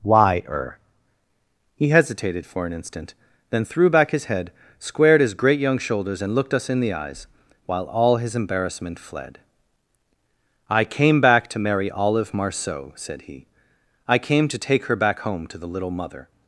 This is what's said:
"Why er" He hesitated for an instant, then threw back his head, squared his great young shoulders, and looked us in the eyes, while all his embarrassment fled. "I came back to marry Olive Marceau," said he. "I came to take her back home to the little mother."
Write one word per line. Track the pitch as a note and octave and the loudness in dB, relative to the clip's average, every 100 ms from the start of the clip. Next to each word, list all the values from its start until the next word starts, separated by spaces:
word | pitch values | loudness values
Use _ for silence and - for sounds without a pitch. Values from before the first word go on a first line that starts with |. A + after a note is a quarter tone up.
"Why | G2+ A2 G2+ F2+ - | 6 6 6 2 -4
er" | C#2+ B1+ - _ _ _ _ _ _ _ _ _ | -8 -8 -12 _ _ _ _ _ _ _ _ _
He | _ D3 | _ 4
hesitated | D#3+ D#3 A2 G2 F2 - | 6 4 -2 -4 -4 -6
for | F#2 | -6
an | F2 | -6
instant, | E2+ - E2+ D#2 _ _ _ _ | -6 -10 -12 -12 _ _ _ _
then | A2+ | -4
threw | A2 D#3+ F3 | -2 2 4
back | D#3+ D3+ | 4 2
his | D3+ | -2
head, | - G2 F2 _ _ _ | -4 -6 -6 _ _ _
squared | - - D#3 D#3 | -12 4 6 6
his | B2+ | 4
great | G2 B2+ C#3+ | 2 0 2
young | C#3 C3 | 0 -2
shoulders, | - G#2 F#2+ F#2+ | -2 -4 -4 -4
and | G2+ A#2 | -2 -2
looked | C3+ | 0
us | C3+ - | -4 -2
in | B2+ | -2
the | A#2 | -2
eyes, | E2+ D2 C#2 - _ _ _ - | -4 -8 -12 -20 _ _ _ -6
while | F2+ F2+ | -6 -4
all | A2+ A#2+ A#2 | 2 4 2
his | A#2 A#2 | 0 -6
embarrassment | F#2+ F#2 F#2 - F2 E2+ | -4 -2 -4 -6 -10 -12
fled. | - D#2 C2 - _ _ _ _ _ _ _ _ _ _ _ _ _ | -12 -12 -12 -18 _ _ _ _ _ _ _ _ _ _ _ _ _
"I | A2 | 0
came | A2 - D3 D3+ | 0 2 2 6
back | C3 A#2+ - | 6 4 2
to | A2 | -4
marry | G#2 G2 G2 | -2 -2 -4
Olive | F#2+ G2+ A2+ G#2 | -2 0 0 -2
Marceau," | G2+ G2 - - D2 C2+ | -4 -4 -6 -8 -8 -12
said | - - C#2+ | -16 -14 -12
he. | - C#2 _ _ _ _ _ _ - | -14 -20 _ _ _ _ _ _ 0
"I | B2 | 0
came | - D3 D3+ | 2 0 2
to | A#2 | -4
take | - C3+ | -2 -2
her | - | 0
back | A2+ G#2 G2 | 0 0 -2
home | A2 F2+ D#2+ | -6 -6 -8
to | E2+ | -12
the | E2+ | -10
little | F#2 F#2 | -8 -6
mother." | F2+ D#2+ C2+ C2 _ | -6 -8 -12 -20 _